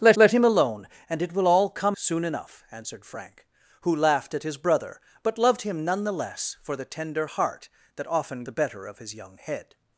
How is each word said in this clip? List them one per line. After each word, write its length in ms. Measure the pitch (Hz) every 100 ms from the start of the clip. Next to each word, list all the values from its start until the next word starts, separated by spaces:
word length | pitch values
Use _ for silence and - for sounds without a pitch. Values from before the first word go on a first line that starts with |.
Let 140 | 220 208
let 140 | 220
him 140 | 240
alone, 420 | 240 202 131 202 - - _
and 120 | 165
it 120 | 170
will 120 | 180
all 240 | 180 180 202
come 280 | - 202
soon 300 | 202 - 165
enough," 400 | 170 139 - - _
answered 340 | 113 110 104
Frank, 400 | - 117 92 _ _ _ _ _
who 120 | 175
laughed 400 | 156 156 143 -
at 100 | 147
his 140 | 156 139
brother, 440 | 170 156 110 - _ _
but 140 | 220 226
loved 260 | 240 247
him 200 | 214 165
none 220 | 160 196
the 80 | 208
less 420 | 185 107 90 - -
for 140 | - 135
the 80 |
tender 420 | 135 - 160 151 156
heart 420 | - 165 - - _ _ -
that 100 | -
often 380 | 160 143 127
the 80 | 123
better 340 | 120 143 107 98
of 120 | 101
his 160 | 107
young 220 | 110 95 98
head. 380 | - 127 - _ _